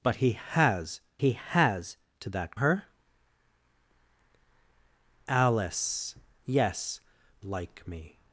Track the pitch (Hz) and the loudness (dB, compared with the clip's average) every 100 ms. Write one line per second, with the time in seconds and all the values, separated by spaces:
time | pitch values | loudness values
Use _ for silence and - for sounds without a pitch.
0 | 127 110 131 107 - 165 143 92 80 - | 0 2 0 0 -2 4 4 2 -6 -12
1 | _ _ 139 110 - 175 143 95 85 - | _ _ 0 0 -2 2 2 2 -8 -16
2 | _ _ 107 95 85 - 143 190 - _ | _ _ -8 -6 -6 0 2 2 -4 _
3 | _ _ _ _ _ _ _ _ _ _ | _ _ _ _ _ _ _ _ _ _
4 | _ _ _ _ _ _ _ _ _ _ | _ _ _ _ _ _ _ _ _ _
5 | _ _ - 127 127 113 90 - - - | _ _ -2 4 4 4 0 -4 -6 -6
6 | - - _ _ - 131 107 - - - | -10 -14 _ _ -2 2 2 -2 -10 -12
7 | _ _ _ _ 98 95 87 - - 85 | _ _ _ _ -8 -8 -8 -14 -12 -12
8 | 80 _ _ | -14 _ _